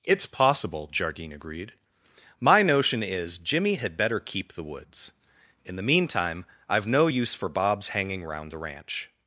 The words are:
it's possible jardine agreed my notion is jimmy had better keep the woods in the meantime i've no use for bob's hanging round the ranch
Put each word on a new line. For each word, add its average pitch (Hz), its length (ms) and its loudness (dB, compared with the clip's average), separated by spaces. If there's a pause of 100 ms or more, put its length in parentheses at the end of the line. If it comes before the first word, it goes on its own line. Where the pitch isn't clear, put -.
it's 190 220 2
possible 90 600 2
jardine 80 460 -6
agreed 80 400 -10 (680)
my 180 240 6
notion 139 400 4
is 90 340 -4
jimmy 175 380 0
had 104 220 -6
better 110 220 2
keep - 340 -8
the 85 100 -8
woods - 480 -4 (520)
in 92 120 -10
the 95 100 -6
meantime 90 600 0 (240)
i've 101 160 2
no 139 220 4
use 123 280 0
for 98 140 -4
bob's 101 400 0
hanging 95 360 -4
round 78 280 -8
the 80 60 -10
ranch 78 520 -10 (160)